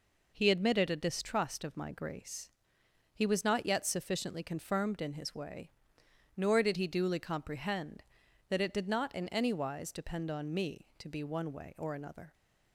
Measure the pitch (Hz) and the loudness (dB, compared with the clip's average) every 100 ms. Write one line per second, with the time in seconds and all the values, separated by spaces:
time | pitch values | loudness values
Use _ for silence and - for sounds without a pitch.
0 | _ _ _ - 202 185 214 214 175 160 | _ _ _ 4 6 6 6 4 4 2
1 | 170 - - 220 160 - 156 147 151 - | 0 -2 -2 0 0 -4 -8 -6 -8 -6
2 | 156 151 - - - _ _ _ _ _ | -8 -8 -10 -12 -12 _ _ _ _ _
3 | _ - 214 202 214 226 - 196 - 185 | _ 0 2 4 4 2 2 2 2 -2
4 | - 180 175 165 170 165 - 196 208 202 | 0 -2 -2 -6 -4 -6 0 0 0 -2
5 | 151 147 - 151 143 - - _ _ _ | -4 -4 -8 -8 -8 -10 -14 _ _ _
6 | _ _ _ - 196 226 208 180 180 180 | _ _ _ -2 4 6 6 2 2 2
7 | 185 175 - 156 147 147 165 196 151 - | 2 0 -2 -4 -4 -4 -2 -2 -4 -10
8 | - _ _ _ _ 190 196 208 190 220 | -20 _ _ _ _ 0 2 0 0 0
9 | 277 - 180 220 247 180 135 147 160 - | 0 -4 -2 2 2 2 0 -2 -6 -6
10 | - 170 160 151 151 170 175 - - _ | -4 -2 -2 -2 0 0 0 -4 -16 _
11 | 160 147 147 160 165 127 78 - 160 143 | -8 -6 -2 -2 -2 -6 -12 -6 -6 -4
12 | 147 - 160 _ _ _ _ | -8 -12 -16 _ _ _ _